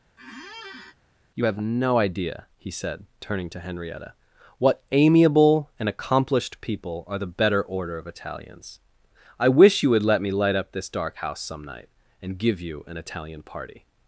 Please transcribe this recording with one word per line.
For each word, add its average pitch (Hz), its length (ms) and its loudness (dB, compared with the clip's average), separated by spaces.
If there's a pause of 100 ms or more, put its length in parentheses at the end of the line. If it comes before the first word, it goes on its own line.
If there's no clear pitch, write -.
(1400)
'You 120 100 -2
have 104 180 -2
no 120 380 0
idea,' 95 580 -4
he - 140 -12
said, 87 340 -10 (160)
turning 92 300 -6
to 90 100 -14
Henrietta, 85 540 -12 (420)
'what 131 340 2
amiable 151 880 6
and 107 100 -2
accomplished - 720 -2
people 85 440 -6
are 98 120 -6
the 95 80 -6
better 101 340 0
order 87 380 -6
of 80 80 -14
Italians. - 760 -14 (580)
I 123 100 4
wish 170 340 8
you 135 80 4
would 107 120 4
let 104 200 2
me 98 80 -2
light 98 240 0
up 95 180 -4
this 95 160 -10
dark 82 280 -6
house 73 240 -8
some 78 220 -12
night, 65 260 -16 (340)
and 95 160 -10
give 104 220 0
you 80 260 -10
an 85 100 -14
Italian 80 460 -12
party. - 420 -16 (220)